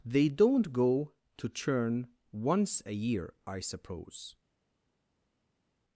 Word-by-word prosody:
"They 140 +6 +4
don't 215 - +4
go 125 +4 +2 0.3
to 120 - -6
churn 120 0 -1 0.2
once 175 - +1
a 105 - -8
year, 105 -5 -3
I 95 0 -8
suppose." - - -10
125 Hz, 100 wpm, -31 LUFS, 115-150 Hz, 0.3 s, They